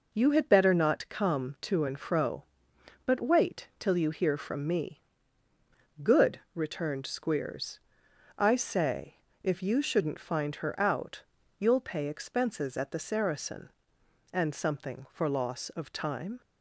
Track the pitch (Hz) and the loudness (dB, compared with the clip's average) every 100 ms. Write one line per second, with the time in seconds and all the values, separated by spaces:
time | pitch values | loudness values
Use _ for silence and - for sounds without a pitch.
0 | _ 214 262 294 - 196 190 175 156 - | _ 2 4 4 6 6 6 4 4 0
1 | - - 196 143 131 143 - 180 139 139 | -6 -2 0 0 -2 -8 -2 0 0 -4
2 | - 165 135 78 _ _ _ _ - - | 0 0 0 -2 _ _ _ _ -20 -8
3 | - 254 240 339 156 - - _ 202 180 | -2 0 4 4 2 -4 -20 _ 0 2
4 | 156 156 170 147 - 147 147 175 - 151 | 0 2 0 0 -4 -4 -2 -2 -4 -10
5 | _ _ _ _ _ _ _ _ _ - | _ _ _ _ _ _ _ _ _ -4
6 | 143 285 156 - _ 165 156 - 160 139 | 4 6 6 0 _ -6 -6 -4 -4 -4
7 | 135 - - 151 - - - - _ _ | -8 -8 -2 -2 -2 -8 -12 -12 _ _
8 | _ _ - - 208 247 - 196 151 85 | _ _ -20 0 2 2 0 0 0 -2
9 | 139 _ _ _ - 180 185 247 285 214 | -8 _ _ _ -4 -2 0 0 2 0
10 | 156 - - 160 147 147 156 - 202 135 | 0 -6 -4 -2 -2 -4 -6 -2 0 0
11 | - - _ _ _ _ 208 254 - 165 | -4 -16 _ _ _ _ 2 2 0 -4
12 | 143 147 - 240 247 - 139 131 143 160 | -4 -6 -4 -2 -2 -2 -4 -4 -4 -6
13 | - 214 202 147 - - - _ _ _ | -4 -2 0 -2 -8 -12 -14 _ _ _
14 | _ _ _ 180 156 143 165 143 135 - | _ _ _ -2 -2 0 -2 -2 -6 -10
15 | 135 - 156 139 123 127 - - 143 - | -16 -4 0 0 -2 -4 -10 -10 -10 -6
16 | 151 123 170 247 _ _ | -6 -4 -6 -10 _ _